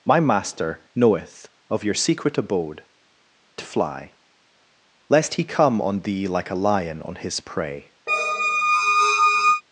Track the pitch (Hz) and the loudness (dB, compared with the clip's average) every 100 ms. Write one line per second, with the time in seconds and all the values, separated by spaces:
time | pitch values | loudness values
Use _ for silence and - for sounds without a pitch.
0 | - 151 147 101 - - 82 - _ 120 | 4 4 4 0 -2 -6 -6 -6 _ 4
1 | 120 90 85 - - _ _ 107 104 95 | 4 4 -2 -20 -20 _ _ -4 -2 -2
2 | - 160 147 - 107 98 80 78 _ _ | 0 0 0 -2 -2 -2 -4 -10 _ _
3 | _ _ _ _ _ - - 117 82 69 | _ _ _ _ _ -18 -6 -2 -2 -4
4 | 73 _ _ _ _ _ _ _ _ _ | -14 _ _ _ _ _ _ _ _ _
5 | _ 143 156 - 165 - 147 110 95 98 | _ 2 2 -4 -4 2 4 4 0 -2
6 | 104 95 98 90 - 92 101 104 85 80 | -2 -2 -2 -2 -2 -2 0 0 -2 -8
7 | - 92 92 - - - 76 71 - _ | -10 -10 -8 -8 -8 -6 -6 -8 -14 _
8 | - 1077 1077 1077 1077 1077 1077 1077 1077 1077 | -6 -4 -2 -2 -2 0 2 2 2 2
9 | 1077 1077 1077 1077 1077 1077 _ | 2 4 4 4 2 2 _